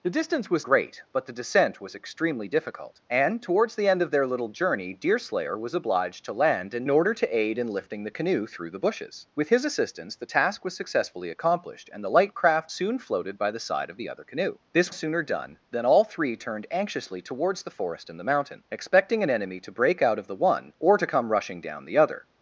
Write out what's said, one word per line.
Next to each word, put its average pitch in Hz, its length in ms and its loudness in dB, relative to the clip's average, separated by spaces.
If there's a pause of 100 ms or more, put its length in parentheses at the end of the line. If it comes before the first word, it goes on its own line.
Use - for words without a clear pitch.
The - 60 0
distance 277 400 -2
was 165 160 0
great, 123 480 2
but - 140 -2
the - 80 -14
descent 123 480 2
was 98 120 -12
extremely 127 540 -4
difficult; - 640 -4
and, 147 340 2
towards 208 320 2
the 202 140 2
end 185 120 4
of 156 100 0
their 143 140 4
little 123 220 -2
journey, 107 480 -2
Deerslayer 107 640 -2
was 120 160 -6
obliged 90 500 -2
to 110 80 -8
land 107 400 2
and 123 160 -4
order 165 240 4
to - 240 -2
aid 110 220 2
in 120 80 -2
lifting 104 380 -6
the 104 120 -10
canoe 160 300 0
through 85 240 -10
the 95 80 -10
bushes. - 560 -4
With 151 160 -2
his 247 160 4
assistance 101 500 -4
the - 160 -12
task 156 320 2
was 180 100 -6
successfully 95 540 -2
accomplished, 170 640 -2
and 104 100 -12
the 98 60 -6
light 185 240 4
craft 160 400 2
soon 220 280 -2
floated 101 380 -2
by 104 140 0
the 113 80 -8
side 71 320 -4
of 92 60 -16
the 104 120 -8
other 73 140 -12
canoe. 165 360 -4 (160)
This 175 180 4
sooner 160 320 -4
done, 76 340 -4 (140)
than 117 120 -2
all 160 200 8
three 139 320 -2
turned 107 340 -8
anxiously 156 500 -4
towards 156 440 -4
the - 100 -12
forest 85 340 -6
and 82 120 -14
the 101 100 -4
mountain, 143 400 -2
expecting 190 540 2
an 156 60 0
enemy 98 280 -2
to 95 140 -16
break 143 300 2
out 110 180 2
of 98 80 -14
the 98 80 -6
one, 95 420 0
or 196 200 4
to 170 80 0
come 120 260 0
rushing 98 280 -2
down 76 240 -10
the 87 140 0
other. - 300 2 (140)